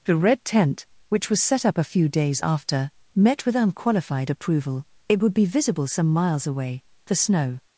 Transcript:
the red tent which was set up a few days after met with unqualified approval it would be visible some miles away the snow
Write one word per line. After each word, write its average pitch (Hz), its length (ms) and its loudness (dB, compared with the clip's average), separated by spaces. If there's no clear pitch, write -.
the 180 100 2
red 196 280 2
tent 185 440 0
which 208 200 -2
was 208 140 0
set 262 200 0
up 214 140 0
a 165 60 0
few 160 260 0
days 143 320 -2
after 147 520 -2
met 226 280 2
with 240 120 0
unqualified 175 760 -2
approval 139 540 -2
it 208 120 2
would 214 120 2
be 214 120 4
visible 180 440 -2
some 165 180 0
miles 160 400 0
away 131 360 -6
the 202 80 0
snow 139 440 0